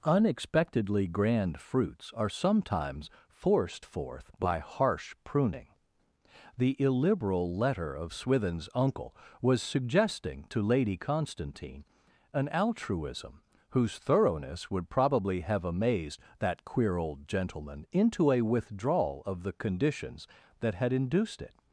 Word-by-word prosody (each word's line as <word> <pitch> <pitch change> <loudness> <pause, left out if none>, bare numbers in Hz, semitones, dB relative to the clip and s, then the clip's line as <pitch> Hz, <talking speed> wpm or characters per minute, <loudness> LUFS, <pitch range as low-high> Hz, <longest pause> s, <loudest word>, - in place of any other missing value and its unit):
Unexpectedly 155 - +3
grand 100 -1 +1
fruits - - -2
are 110 -2 0
sometimes 80 - 0 0.2
forced - - +1
forth - - -9
by - - +1
harsh - - 0
pruning. 135 - 0 0.9
The 130 +2 +1
illiberal 125 - +2
letter 115 - 0
of 85 0 -8
Swithin's 100 - 0
uncle 130 +1 -1 0.2
was 125 -1 +4
suggesting 140 - 0
to 110 - 0
Lady 120 -2 +3
Constantine 80 - -5 0.5
an 140 0 +1
altruism 145 - -3 0.3
whose 120 -5 +1
thoroughness 80 +3 +2
would 90 -3 -3
probably 100 -9 +2
have 105 -2 -2
amazed 90 -3 -1 0.2
that - - -2
queer 110 -7 +1
old 75 -4 -5
gentleman 80 -6 -5
into 190 -6 +4
a 125 -2 +4
withdrawal 110 - 0
of 95 -3 -6
the 100 -2 -4
conditions 110 - -2 0.3
that 110 -4 0
had 125 +7 0
induced 150 - +1
it. - - -14
110 Hz, 120 wpm, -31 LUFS, 85-135 Hz, 0.9 s, was